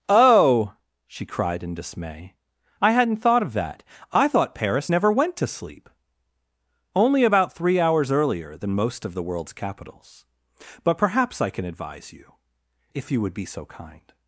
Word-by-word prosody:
"Oh!" 200 - +6 0.3
she - - -11
cried 85 0 -4
in 85 0 -7
dismay. 85 +1 -11 0.5
"I 210 +2 +6
hadn't 235 -2 +2
thought 235 +1 +3
of - - -8
that.... - - -6 0.3
I 280 - +4
thought 295 - 0
Paris 130 - -2
never 175 +5 +3
went 305 +10 0
to - - -2
sleep!" - - -12 1.1
"Only 250 +7 +4
about 200 -5 +4
three 180 +2 0
hours 160 -5 +2
earlier 85 - -1
than 100 +1 -5
most 115 +4 -3
of 90 - -8
the 90 - -5
world's 85 -3 -7
capitals.... - - -13 0.6
But 170 -1 +1
perhaps 245 +5 0
I - - 0
can 95 - -8
advise 85 -2 -11
you" - - -24 0.6
"If 140 +1 -9
you 125 -4 0
would 100 -3 -4
be 100 0 -8
so - - -11
kind! - - -20
145 Hz, 170 wpm, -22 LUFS, -, 1.1 s, Oh